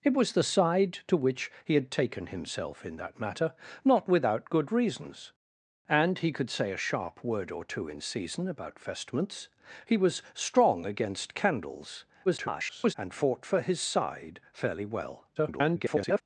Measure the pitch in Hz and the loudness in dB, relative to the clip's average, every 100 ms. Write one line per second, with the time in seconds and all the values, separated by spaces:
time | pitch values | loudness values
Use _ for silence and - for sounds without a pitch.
0 | 285 262 214 185 - - 165 180 196 - | 4 4 4 2 2 4 4 4 2 0
1 | - 175 131 131 - - - 147 127 - | 0 2 2 0 -8 -10 2 2 2 -2
2 | 135 - 90 92 - - 78 71 90 80 | -2 -2 -8 -8 -6 -6 -8 -8 -10 -8
3 | 87 - 107 98 160 - - - 269 240 | -10 -6 -8 -2 -4 -4 -20 0 4 4
4 | - 175 123 110 - 160 147 233 233 131 | 4 4 4 0 0 0 2 2 0 -2
5 | 73 - - _ _ _ _ _ - 151 | -12 -14 -18 _ _ _ _ _ 2 4
6 | 170 185 165 - 127 - 107 92 - 123 | 4 2 -2 0 -4 0 -2 -2 -2 -2
7 | 87 - 120 107 87 82 - - 80 76 | -4 -6 -4 -2 -2 -8 -6 -6 -6 -8
8 | - 120 85 - 185 165 78 - - - | -6 -6 -6 -4 -6 -6 -10 -10 -10 -8
9 | - 127 190 - - _ - - - 226 | -4 -2 -2 -6 -16 _ -20 -20 0 4
10 | 185 - - - - 254 220 92 92 101 | 4 2 -12 -8 2 6 6 4 -4 -2
11 | 107 95 - - 202 131 71 69 73 - | -2 -2 -8 0 0 0 -4 -12 -14 -16
12 | - _ 190 - - 78 - - 226 - | -18 _ -2 0 -4 -4 -6 0 0 0
13 | 92 - 143 120 - 185 131 170 - 190 | -8 0 0 0 0 0 2 -2 0 0
14 | 92 71 80 - - - 120 85 104 107 | -2 -6 -14 -16 -20 -4 -4 -2 -4 -4
15 | 67 65 _ - 151 - 151 170 - 151 | -6 -12 _ -4 -4 2 2 2 0 0
16 | - 196 | 2 0